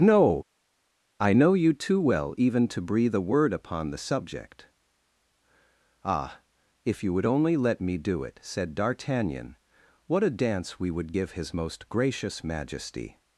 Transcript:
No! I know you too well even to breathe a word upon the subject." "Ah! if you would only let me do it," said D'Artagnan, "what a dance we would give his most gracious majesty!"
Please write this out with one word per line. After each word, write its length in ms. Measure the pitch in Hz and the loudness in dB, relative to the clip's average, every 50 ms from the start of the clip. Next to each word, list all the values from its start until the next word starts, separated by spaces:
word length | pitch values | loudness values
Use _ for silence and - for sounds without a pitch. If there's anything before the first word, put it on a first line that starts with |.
No! 400 | 170 214 214 208 170 110 82 69 - _ _ _ _ _ _ _ _ _ _ _ _ _ _ _ | 8 8 8 8 6 4 4 0 -4 _ _ _ _ _ _ _ _ _ _ _ _ _ _ _
I 140 | 107 101 98 | 2 4 6
know 200 | 120 143 175 196 | 6 6 6 6
you 200 | 190 160 165 151 | 4 4 2 2
too 280 | - - - 190 196 | 0 0 0 0 2
well 320 | 170 131 101 78 71 73 80 | 4 2 2 2 0 -4 0
even 320 | - 123 127 113 123 120 110 | 0 0 2 4 2 0 2
to 120 | - 107 | 0 -6
breathe 320 | 90 85 101 113 117 120 107 | -4 0 2 2 2 2 2
a 80 | 101 | 0
word 320 | 92 87 120 147 151 127 95 | 0 2 2 2 2 2 0
upon 380 | 80 - - 90 82 80 73 | -4 -6 -6 -6 -4 -4 -6
the 80 | 71 73 | -6 -8
subject." 680 | - - - 80 80 78 - 62 53 - - - - _ _ _ _ _ _ _ _ _ _ _ _ _ _ _ _ _ _ _ _ _ _ _ _ _ _ _ - | -6 -4 -4 -4 -4 -8 -12 -12 -14 -16 -20 -20 -20 _ _ _ _ _ _ _ _ _ _ _ _ _ _ _ _ _ _ _ _ _ _ _ _ _ _ _ -4
"Ah! 360 | 98 90 76 69 67 - - _ _ _ _ _ _ _ _ _ | -2 -2 -2 -2 -6 -12 -20 _ _ _ _ _ _ _ _ _
if 180 | 120 104 - - | -4 -4 -2 -2
you 100 | 98 87 | -2 0
would 120 | 95 95 | 0 0
only 300 | 117 127 143 156 165 170 | 2 2 2 2 2 0
let 240 | 147 123 120 110 - | 2 0 0 0 0
me 200 | 92 90 90 85 | -2 -4 -4 -2
do 240 | 76 101 90 78 65 | -2 -2 -2 -2 -4
it," 160 | 57 _ - | -8 _ -16
said 320 | - - - 101 90 82 76 | -18 -8 -6 -4 -4 -4 -4
D'Artagnan, 840 | 87 101 117 127 - - - 135 123 110 85 67 62 60 62 67 _ _ _ _ _ _ _ _ _ _ | -2 -2 -2 -2 -4 -4 -4 -2 0 0 -2 -4 -6 -10 -14 -18 _ _ _ _ _ _ _ _ _ _
"what 160 | - 151 190 220 | -2 0 0 0
a 120 | 185 120 | 0 0
dance 440 | 95 123 117 104 92 85 - - _ | 0 0 0 0 -2 -4 -8 -8 _
we 100 | 92 90 | -4 -2
would 240 | 80 85 85 80 | -2 -2 -6 -4
give 220 | 85 95 95 87 | -2 -4 -4 -4
his 200 | - 92 80 - | -6 -8 -8 -6
most 360 | - 85 82 80 - - - _ | -4 -6 -6 -6 -8 -12 -14 _
gracious 560 | - 110 127 139 - - - 98 - - - | -2 -2 -2 -2 -2 -4 -8 -8 -8 -8 -8
majesty!" 760 | 80 80 78 71 - 76 65 - - - 64 57 55 - _ _ _ _ | -6 -6 -6 -8 -8 -10 -12 -12 -10 -12 -12 -12 -12 -16 _ _ _ _